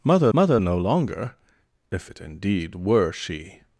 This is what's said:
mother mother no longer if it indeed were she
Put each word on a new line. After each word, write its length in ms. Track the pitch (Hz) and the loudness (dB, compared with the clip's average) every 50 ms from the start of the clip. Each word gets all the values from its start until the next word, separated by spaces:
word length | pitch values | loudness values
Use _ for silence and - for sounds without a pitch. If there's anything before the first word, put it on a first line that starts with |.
| _ | _
mother 300 | 139 175 190 156 117 | 2 2 4 4 4
mother 280 | 107 156 196 180 135 113 | 4 4 4 4 4 2
no 160 | 95 87 90 | 2 2 0
longer 600 | 90 87 98 139 175 151 107 - - 110 120 - _ _ _ _ _ _ _ _ _ _ _ | 0 0 0 0 0 0 -2 -6 -8 -10 -10 -12 _ _ _ _ _ _ _ _ _ _ _
if 200 | 95 92 - | -8 -8 -8
it 120 | - - - | -12 -20 -18
indeed 540 | 80 78 78 78 - 98 104 92 82 80 87 | -16 -16 -14 -6 -2 -2 -2 -2 -2 -6 -10
were 380 | 90 90 101 117 113 92 80 | -6 -2 2 2 2 2 0
she 500 | 80 - - - 82 76 78 95 - _ _ _ _ | -2 -8 -10 -10 -10 -10 -10 -16 -20 _ _ _ _